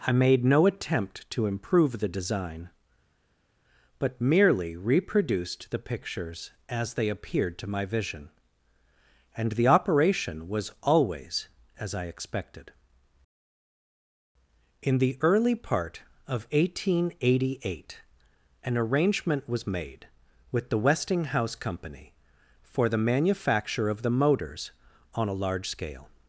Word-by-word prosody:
I -, -, +4 dB
made 130 Hz, 0 st, +5 dB
no 140 Hz, +6 st, +7 dB
attempt 160 Hz, -, -1 dB
to 115 Hz, -, -1 dB
improve 115 Hz, -, +2 dB
the 105 Hz, -, 0 dB
design, 90 Hz, -3 st, -5 dB, 1.3 s
but 130 Hz, -2 st, -3 dB
merely 125 Hz, -, +4 dB
reproduced 120 Hz, -, 0 dB
the -, -, -3 dB
pictures 85 Hz, -1 st, -8 dB, 0.2 s
as 120 Hz, -1 st, -3 dB
they 110 Hz, -2 st, 0 dB
appeared 90 Hz, -3 st, -3 dB
to 105 Hz, -, -8 dB
my 100 Hz, 0 st, -3 dB
vision 95 Hz, -8 st, -5 dB, 1.1 s
and 115 Hz, -1 st, -2 dB
the 120 Hz, +2 st, +2 dB
operation 160 Hz, -, +4 dB
was 105 Hz, 0 st, -4 dB
always -, -, +1 dB, 0.3 s
as -, -, -6 dB
I 90 Hz, -, -4 dB
expected. 85 Hz, -, -9 dB, 2.1 s
In 130 Hz, -1 st, +2 dB
the 130 Hz, 0 st, +2 dB
early 215 Hz, +9 st, +4 dB
part 85 Hz, -, -4 dB, 0.3 s
of 120 Hz, -3 st, -5 dB
eighteen 175 Hz, +2 st, +1 dB
eighty 130 Hz, +1 st, +1 dB
eight 90 Hz, -6 st, -8 dB, 0.6 s
an 125 Hz, -2 st, -1 dB
arrangement 145 Hz, -, +1 dB
was 120 Hz, -1 st, -4 dB
made 85 Hz, -9 st, -7 dB, 0.4 s
with 120 Hz, 0 st, -2 dB
the 110 Hz, -, +1 dB
Westinghouse 145 Hz, -, +1 dB
Company 85 Hz, -, -9 dB, 0.5 s
for 90 Hz, -, 0 dB
the 115 Hz, -, 0 dB
manufacture 120 Hz, -, +1 dB
of 105 Hz, +1 st, -3 dB
the 120 Hz, -, 0 dB
motors 140 Hz, +2 st, +1 dB, 0.4 s
on 115 Hz, -2 st, 0 dB
a 100 Hz, 0 st, -4 dB
large 95 Hz, +1 st, -2 dB
scale. 75 Hz, 0 st, -8 dB
120 Hz, 120 wpm, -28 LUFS, 95-145 Hz, 2.1 s, no